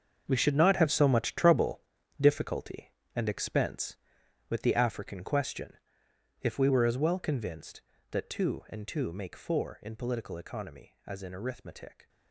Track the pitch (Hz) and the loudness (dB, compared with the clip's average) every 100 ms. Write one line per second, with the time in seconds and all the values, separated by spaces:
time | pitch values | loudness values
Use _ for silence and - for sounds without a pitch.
0 | _ _ - 131 - 143 180 185 160 - | _ _ -2 2 2 4 4 4 2 4
1 | 143 120 - - 170 139 64 - _ _ | 6 4 2 4 6 6 2 -2 _ _
2 | _ - 139 - - 69 - - - _ | _ 4 4 4 -4 -4 -6 -14 -14 _
3 | _ - 110 101 - 147 92 - - - | _ -4 -2 -4 -2 0 0 -4 -10 -12
4 | _ _ _ _ _ 117 123 107 120 - | _ _ _ _ _ -2 2 2 2 -2
5 | 98 98 92 143 139 - - - _ _ | -10 -10 -2 -2 -2 -8 -12 -14 _ _
6 | _ _ _ _ 117 - 135 131 120 123 | _ _ _ _ -4 2 2 4 2 2
7 | 156 180 - 135 104 80 - - _ _ | 0 0 -2 -2 -4 -8 -14 -20 _ _
8 | _ 101 - - 175 78 - 107 107 160 | _ -4 -4 -2 -2 -2 -8 -10 -6 -4
9 | 107 90 95 - - 165 90 - 110 110 | -2 -4 -8 -10 -4 -2 -2 -8 -12 -6
10 | 123 120 - 87 - 113 95 71 - _ | -4 -4 -4 -10 -8 -8 -8 -12 -20 _
11 | - 98 92 92 120 123 - - - _ | -12 -10 -8 -6 -8 -8 -14 -14 -16 _
12 | _ _ _ | _ _ _